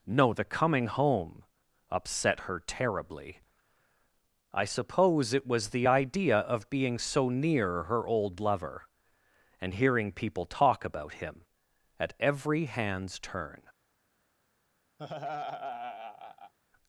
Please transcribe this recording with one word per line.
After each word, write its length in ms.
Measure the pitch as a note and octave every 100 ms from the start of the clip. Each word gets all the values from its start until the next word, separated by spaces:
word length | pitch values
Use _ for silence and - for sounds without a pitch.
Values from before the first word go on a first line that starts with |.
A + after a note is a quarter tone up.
No, 280 | - A#2+ B2+
the 100 | G#2
coming 440 | - - E3 C#3 A#2
home 560 | - D3 A#2 E2 - - _ _ _ _
upset 520 | F2+ - - G#2+ -
her 200 | - F2+
terribly. 800 | - - B2+ F#2 D#2+ D2+ C#2+ - _ _ _ _ _ _ _ _ _ _ _
I 120 | F#2+
suppose 680 | G2+ - - - F#3 D#3 A#2
it 140 | C3+ B2+
was 220 | A#2+ G2+
the 180 | B2+ B2
idea 540 | C3+ C3+ G3+ F3+ G#2
of 300 | - A#2 -
being 280 | C#3 C3 A#2+
so 320 | - D3 C3
near 540 | B2 D#3 D3 F#2+ F2
her 220 | E2+ A#2 -
old 320 | A2+ G2+ F2+
lover, 480 | G#2+ G2 D#2 C2 - _ _ _ _ _ _ _
and 140 | F#2
hearing 380 | F#2+ C3 A#2+ G#2
people 340 | - A2+ - F2
talk 380 | - C#3 A2
about 300 | F2+ D#2 D2+
him 300 | - E2 - _ _ _ _ _ _
at 140 | - -
every 460 | A#2+ C#3+ D3 D3+ D3
hand's 540 | A#2+ G#2 F#2 F#2+ -
turn. 440 | - F#2+ D2+ - - _ _ _ _ _ _ _ _ _ _ _ _ _ D3 D#3 D3 D3 C3+ C#3+ C3+ A#2+ A#2+ A2 A2+ - G#2+ - G2+ _ _ _